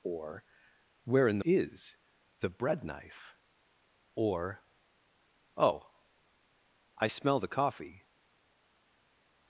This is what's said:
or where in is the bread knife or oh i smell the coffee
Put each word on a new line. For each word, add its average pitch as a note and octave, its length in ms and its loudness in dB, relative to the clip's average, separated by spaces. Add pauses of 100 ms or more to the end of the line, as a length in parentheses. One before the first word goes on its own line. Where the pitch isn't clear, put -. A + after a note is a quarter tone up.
or D#2+ 420 -8 (580)
where B2+ 240 4
in G#2 160 4
is - 520 0 (460)
the G2 80 -2
bread B2+ 340 -2
knife - 540 -12 (800)
or G2 500 -2 (920)
oh F2+ 340 2 (1040)
i A2+ 100 0
smell C#3 320 2
the F#2+ 80 -2
coffee A2+ 580 -4 (1400)